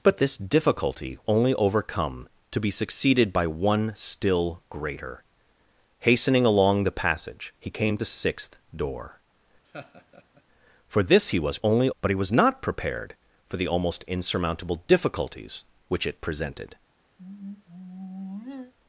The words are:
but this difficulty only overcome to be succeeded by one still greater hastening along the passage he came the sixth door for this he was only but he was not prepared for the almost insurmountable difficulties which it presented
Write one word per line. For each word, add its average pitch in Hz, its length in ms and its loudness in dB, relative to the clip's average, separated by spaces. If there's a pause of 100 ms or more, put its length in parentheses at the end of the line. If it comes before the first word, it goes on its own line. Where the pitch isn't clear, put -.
but 196 140 6
this 139 180 2
difficulty 73 920 -2
only 120 280 4
overcome 92 720 0 (240)
to 120 80 0
be 107 100 0
succeeded 117 640 2
by 87 140 2
one 104 480 0
still 85 720 0
greater 69 540 -10 (760)
hastening 123 460 6
along 101 380 6
the 92 80 2
passage - 680 -4
he - 120 -10
came 107 280 0
the 107 80 -4
sixth - 520 -4 (180)
door 65 460 -8 (1700)
for 104 160 2
this 170 260 4
he 90 100 2
was 71 240 -2
only 117 380 2
but 98 100 0
he 98 40 2
was 95 160 -2
not 226 320 2
prepared 64 540 -6 (320)
for 95 80 -6
the 90 100 -2
almost 87 400 -2
insurmountable 87 800 -4
difficulties 73 760 -2 (240)
which 87 180 -2
it - 140 -8
presented 76 560 -8 (2000)